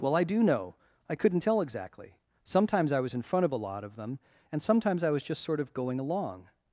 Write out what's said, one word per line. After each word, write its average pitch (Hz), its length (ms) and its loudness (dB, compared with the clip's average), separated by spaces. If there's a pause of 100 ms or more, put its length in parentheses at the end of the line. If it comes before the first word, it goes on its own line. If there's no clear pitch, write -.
"Well 135 140 2
I 175 80 4
do 202 180 2
know. 117 320 2 (340)
I 170 80 -4
couldn't 180 260 4
tell 214 200 2
exactly. 107 560 -8 (260)
Sometimes 185 480 2
I 139 100 2
was 127 140 -2
in 123 80 -2
front 180 220 0
of 156 80 2
a 127 60 -2
lot 101 260 -6
of 104 120 -14
them, 110 220 -8 (340)
and 151 100 -4
sometimes 214 400 2
I 160 80 2
was 147 140 0
just - 180 -6
sort 156 160 -2
of 135 140 -4
going 127 260 -2
along." 135 500 -6 (240)